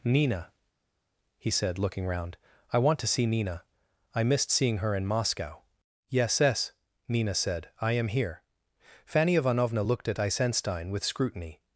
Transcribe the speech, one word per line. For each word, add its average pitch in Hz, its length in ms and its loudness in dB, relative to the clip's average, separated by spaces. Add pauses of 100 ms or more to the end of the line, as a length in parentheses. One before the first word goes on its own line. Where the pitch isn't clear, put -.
Nina," 123 480 2 (880)
he 110 120 -2
said, 92 280 -2
looking 98 280 -2
round." 90 300 -4 (360)
I 120 60 2
want 143 220 2
to 113 60 -4
see. 120 200 0
Nina. 107 360 -2 (520)
I 117 80 0
missed 131 280 2
seeing 117 280 2
her 104 160 0
in 95 120 -2
Moscow."" 101 560 -4 (460)
Yes?" 123 320 0
yes 139 320 2 (340)
Nina 110 280 0
said," 85 340 -4 (120)
I 110 120 0
am 117 160 0
here." 101 340 -2 (600)
Fanny 170 320 2
Ivanovna 120 460 2
looked 117 280 0
at 101 100 -2
Eisenstein 101 720 -2
with 101 120 -4
scrutiny. 87 580 -4 (140)